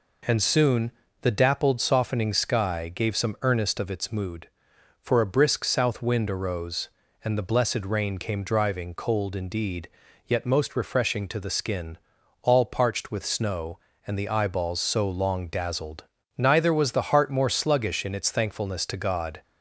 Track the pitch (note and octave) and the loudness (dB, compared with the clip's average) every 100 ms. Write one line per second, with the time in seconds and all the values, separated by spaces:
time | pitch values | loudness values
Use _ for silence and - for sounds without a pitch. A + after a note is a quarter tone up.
0 | _ _ - A2 - D#3 D3+ A#2+ A#2 _ | _ _ 0 0 2 4 4 4 0 _
1 | _ _ B2 G#2 C3 C#3+ C#3 B2 - C3 | _ _ 0 4 2 4 2 2 2 2
2 | B2 B2 G#2+ G2 - A#2 G2 E2+ E2+ F2 | 2 0 0 0 0 0 0 -2 -6 -2
3 | A2+ G#2 A2 G2+ C3 A#2+ G#2 - F#2+ F#2 | -2 0 -4 0 0 2 0 -2 -4 -4
4 | - A2 F#2+ E2+ - _ _ _ _ _ | -4 -4 -4 -6 -14 _ _ _ _ _
5 | - B2 G#2 B2 D3 - - - B2 - | 2 2 4 4 4 2 -2 0 0 0
6 | A#2 A#2+ G#2 F#2+ F#2 F2+ E2+ E2+ - _ | 0 0 0 -2 -2 -2 -4 -8 -10 _
7 | _ _ A2+ G#2 F#2 A#2 A#2+ A#2 F#2+ G#2+ | _ _ -2 -2 2 2 2 -2 -2 -2
8 | G#2 F#2+ - G2+ G2 A2 G#2 F2+ F2 E2+ | 0 -4 -4 -4 0 2 2 -2 -8 -6
9 | - G#2+ G2 F#2+ F#2 G#2+ G#2 F2 D#2+ _ | -2 0 0 -4 -4 -2 -2 -4 -8 _
10 | _ _ _ A#2 B2 C#3 C#3+ B2+ G#2 B2+ | _ _ _ 0 2 0 2 -4 0 0
11 | A2+ G#2 G2 G#2+ F#2+ - - F#2+ E2 E2 | 0 -2 -4 -6 -4 -6 -4 -4 -6 -12
12 | _ _ _ _ - B2 A#2+ - B2 - | _ _ _ _ 4 4 4 0 0 0
13 | - G2+ - - A2 F2+ D#2+ E2 _ _ | -6 -6 -4 -2 -2 -2 -6 -10 _ _
14 | - G2+ G2+ G#2+ G2+ F2+ E2+ F2 - A2 | -6 -4 -2 0 0 0 -2 -2 -2 0
15 | G2+ F#2 F#2+ F#2 F2 F#2 F2 E2+ D#2+ D#2+ | 0 0 0 0 -4 -4 -4 -6 -8 -12
16 | - _ _ - B2+ D#3 E3 D#3 C#3 C3+ | -18 _ _ 0 4 4 4 2 2 0
17 | - D3 C#3 C3+ C3 - D#3 D3 A2 - | 4 4 4 2 0 0 2 2 2 -2
18 | G2 G2 - - G#2+ - G2 F2+ - G2 | -4 -2 -2 0 -2 -2 -4 -4 -4 -2
19 | G2+ F2 E2 D#2 _ _ | -2 -2 -4 -8 _ _